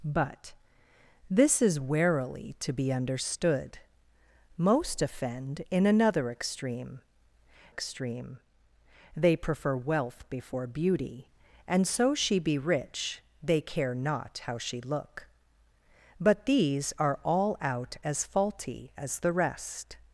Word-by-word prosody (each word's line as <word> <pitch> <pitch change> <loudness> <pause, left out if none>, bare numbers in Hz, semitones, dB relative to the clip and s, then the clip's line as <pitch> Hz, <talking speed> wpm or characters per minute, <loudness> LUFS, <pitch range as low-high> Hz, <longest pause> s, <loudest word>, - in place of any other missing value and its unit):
But 150 -2 -2 0.8
this 270 +10 +7
is 195 -11 +5
warily 150 -1 0
to 145 - -3
be 135 0 -1
understood, 130 +4 -1 0.8
most 215 - +3
offend 135 +1 -4
in 185 +1 +4
another 205 - +5
extreme 125 +1 -6 0.7
extreme, 125 +1 -7 0.8
they 165 +1 +5
prefer 150 -4 -2
wealth 130 -1 -2
before 130 0 -6
beauty, 135 -2 -2 0.4
and 185 +2 +3
so 250 +8 +3
she 230 -9 +3
be 160 -4 0
rich, 175 +6 -2 0.2
they 165 -3 +3
care 140 -4 -3
not 140 +4 -4
how 120 -1 -5
she 120 +1 -5
look; 145 - -7 0.9
but 210 +2 +4
these 145 - +2
are 145 -2 +2
all 195 +5 +2
out 125 -4 -3
as 145 -1 -1
faulty 195 - -3
as 140 -3 -5
the 175 - +2
rest. 175 -3 -3
150 Hz, 115 wpm, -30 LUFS, 130-180 Hz, 0.9 s, this